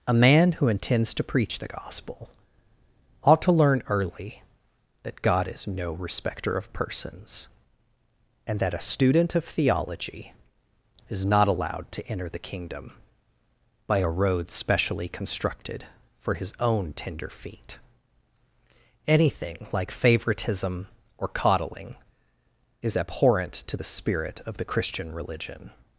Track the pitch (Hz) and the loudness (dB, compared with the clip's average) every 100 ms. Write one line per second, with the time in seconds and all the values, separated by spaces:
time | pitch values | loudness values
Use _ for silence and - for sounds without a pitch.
0 | - 117 123 151 175 165 127 104 - 117 | 4 6 8 8 6 4 2 2 2 2
1 | 113 - - 131 113 - - - - - | 2 0 0 0 0 -4 -6 -10 -6 -6
2 | - - - _ _ _ _ _ _ _ | -6 -12 -14 _ _ _ _ _ _ _
3 | _ _ - 160 - 170 147 131 - 101 | _ _ 4 6 6 6 6 4 0 0
4 | 95 - 101 - _ _ _ _ _ _ | -2 -6 -14 -14 _ _ _ _ _ _
5 | - - 110 92 90 - - 90 87 82 | -14 -2 2 2 0 -4 -6 -4 -6 -6
6 | 90 - - - - - - - - - | -4 -2 -4 -4 -4 -4 -6 -6 -2 -2
7 | - 92 107 - - _ _ _ _ _ | -4 -10 -2 -2 -2 _ _ _ _ _
8 | _ _ _ _ - 107 92 87 - - | _ _ _ _ -6 -2 -2 0 2 4
9 | 131 156 170 170 - - 139 87 80 85 | 4 4 2 -2 -4 -2 0 0 -2 -8
10 | - - 117 - _ _ _ _ _ _ | -10 -12 -18 -20 _ _ _ _ _ _
11 | - 98 98 104 104 90 85 87 80 - | -8 -4 2 4 4 2 -2 -6 -8 -8
12 | - 101 87 87 - 95 85 73 - - | -6 -8 -6 -10 -10 -10 -8 -10 -12 -20
13 | - _ _ _ _ _ _ _ - 101 | -20 _ _ _ _ _ _ _ 0 2
14 | 87 85 98 90 82 - - 95 - 92 | 2 2 2 0 0 -2 2 0 0 -4
15 | 90 - 98 - - - - - - _ | -6 -6 -2 -2 -2 -6 -12 -12 -14 _
16 | _ _ - 95 95 - 117 110 85 - | _ _ -6 -4 -4 -2 0 0 -2 -6
17 | - 80 - - - - - - _ _ | -8 -10 -12 -12 -16 -14 -16 -18 _ _
18 | _ _ _ _ _ _ _ _ _ _ | _ _ _ _ _ _ _ _ _ _
19 | - 156 160 - 85 85 - 98 92 - | 2 4 4 0 -12 -12 -4 -4 -4 2
20 | 127 117 - 107 - 98 95 90 95 - | 4 4 2 -2 0 0 0 -4 -8 -18
21 | _ _ 95 - 113 92 80 - 92 - | _ _ -6 0 2 2 0 -8 -14 -16
22 | _ _ _ _ _ _ _ _ 117 92 | _ _ _ _ _ _ _ _ 0 0
23 | - - 131 98 90 - - - - - | -2 4 4 4 0 -6 -6 -4 -2 0
24 | - 87 80 - - - - - - - | 0 -2 -4 -8 -12 -8 -4 -2 -2 -4
25 | 82 82 80 80 - - 110 - _ | -8 -8 -8 -8 -10 -12 -18 -20 _